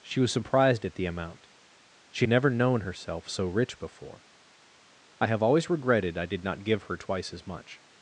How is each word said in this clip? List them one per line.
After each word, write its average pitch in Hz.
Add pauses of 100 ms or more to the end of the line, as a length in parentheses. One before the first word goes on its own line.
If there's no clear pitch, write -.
She -
was 123
surprised 131
at 92
the 92
amount; 85 (600)
she -
never 127
known 123
herself 87
so 95
rich 104
before. - (920)
I 113
have 110
always 143
regretted 120
I 87
did 90
not 95
give 107
her 87
twice -
as 87
much. - (200)